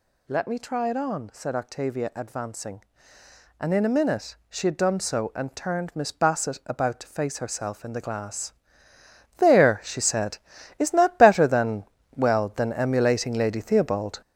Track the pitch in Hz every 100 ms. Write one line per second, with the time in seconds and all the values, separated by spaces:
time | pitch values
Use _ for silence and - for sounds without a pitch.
0 | _ _ _ 135 - 240 - 247 233 247
1 | 277 180 110 - 147 127 - - 135 123
2 | 117 - 117 127 117 107 110 98 _ _
3 | _ - - - _ _ 156 196 220 262
4 | 294 113 - - _ - 185 156 185 190
5 | - 120 110 - 135 - 185 175 175 156
6 | 143 _ 160 156 - 135 - 131 127 117
7 | - - 147 - 120 - 107 104 120 117
8 | 117 107 104 - - _ _ _ _ _
9 | - - _ - 349 233 135 104 - -
10 | - 117 104 - _ - - _ 302 339
11 | 349 359 226 190 143 123 113 107 - _
12 | _ - 127 110 104 - 117 117 127 131
13 | 120 120 123 117 110 110 - 214 170 101
14 | 104 - _